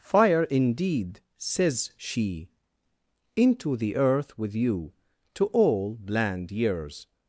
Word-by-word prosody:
Fire, 190 -5 +5
indeed, 130 - 0 0.2
says 160 -11 0
she! 95 -7 -5 0.9
Into 230 - +3
the 110 -2 -3
earth 140 +1 +1
with 110 -2 -5
you, 110 -9 -1 0.4
to 195 - +2
all 110 - +2
bland 105 -4 -3
years 95 -9 -3
115 Hz, 105 wpm, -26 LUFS, 100-155 Hz, 0.9 s, Fire